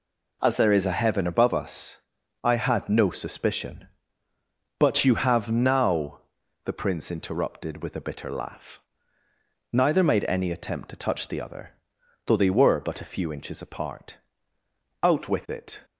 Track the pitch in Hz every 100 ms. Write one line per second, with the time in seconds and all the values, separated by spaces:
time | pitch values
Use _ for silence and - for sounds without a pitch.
0 | _ _ _ _ 127 110 110 101 92 87
1 | 113 101 87 85 120 82 71 - - -
2 | _ _ _ _ 120 120 135 113 - 110
3 | 98 - 80 - 110 - 65 - - _
4 | _ _ _ _ _ _ _ _ 143 -
5 | 135 107 127 120 107 117 127 135 113 85
6 | 73 - _ _ _ _ - - 101 85
7 | - 82 - 85 85 - 80 78 80 80
8 | 78 - 69 67 58 - - - _ _
9 | _ _ _ _ _ _ _ 120 135 160
10 | 170 110 - 92 92 85 - 82 - -
11 | - - - 78 58 50 - _ _ _
12 | _ _ - 107 98 98 135 78 82 80
13 | 85 - 82 73 - 80 - - 76 53
14 | - - _ _ _ _ _ _ _ _
15 | 180 147 - 92 - 64 - - _